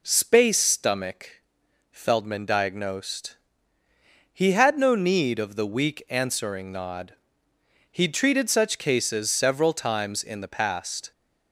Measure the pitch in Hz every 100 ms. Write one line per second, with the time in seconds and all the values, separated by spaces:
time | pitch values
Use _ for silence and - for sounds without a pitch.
0 | - - - 233 240 196 - - 117 101
1 | 92 - - - _ _ _ _ _ -
2 | - 117 104 104 104 104 98 98 101 95
3 | - - - - _ _ _ _ _ _
4 | _ _ _ - 185 185 262 302 262 226
5 | 180 190 131 110 104 104 104 113 151 147
6 | - 127 131 - 107 98 95 95 92 90
7 | 90 _ _ _ _ _ _ _ _ -
8 | 180 - 269 269 233 226 220 - 151 123
9 | - 107 107 - 131 135 160 156 120 110
10 | 104 101 - 104 95 - 107 87 - -
11 | - _ _ _ _